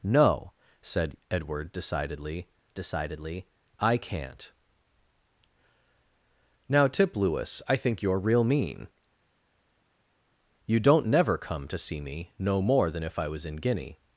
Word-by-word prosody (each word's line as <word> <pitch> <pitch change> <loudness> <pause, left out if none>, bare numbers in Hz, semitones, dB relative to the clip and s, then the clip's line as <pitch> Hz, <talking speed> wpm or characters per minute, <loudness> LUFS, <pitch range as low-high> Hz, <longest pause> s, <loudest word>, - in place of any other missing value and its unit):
"No," 110 - +4 0.3
said - - -2
Edward 80 -2 -4
decidedly 75 +4 -5 0.3
decidedly, 80 +4 -6 0.3
"I 115 +3 +4
can't." 65 - -9 2.2
"Now, 140 +1 +6
Tip 175 - +2
Lewis, 100 -2 0
I 135 - +5
think 120 -6 -2
you're 95 -1 +2
real 115 +4 +4
mean; 135 +4 0 1.8
you 115 +1 +3
don't 145 +1 +6
never - - +4
come 70 -3 -7
to - - -4
see 75 - -2
me 75 +5 -9
no 95 0 +1
more 105 - +4
than 85 -1 -6
if 80 - -7
I 75 - -1
was 75 +1 -6
in 75 -1 -7
Guinea. 75 - -3
95 Hz, 125 wpm, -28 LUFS, 75-120 Hz, 2.2 s, Now